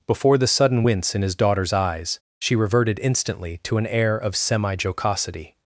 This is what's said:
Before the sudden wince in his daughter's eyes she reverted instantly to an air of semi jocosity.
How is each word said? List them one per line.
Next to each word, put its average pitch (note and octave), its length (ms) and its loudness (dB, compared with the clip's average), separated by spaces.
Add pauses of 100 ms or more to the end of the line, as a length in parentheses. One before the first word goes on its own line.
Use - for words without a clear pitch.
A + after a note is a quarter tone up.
Before C3+ 300 4
the B2+ 100 2
sudden B2 380 2
wince G#2+ 320 0
in G2+ 80 0
his F#2+ 120 -2
daughter's G2 380 0
eyes F2 480 -2 (180)
she - 160 -2
reverted A2 460 2
instantly F2+ 640 -2
to A2 140 -2
an A2 80 -2
air A2 300 0
of G#2+ 200 -4
semi G#2 400 -2
jocosity. F2+ 800 -4 (180)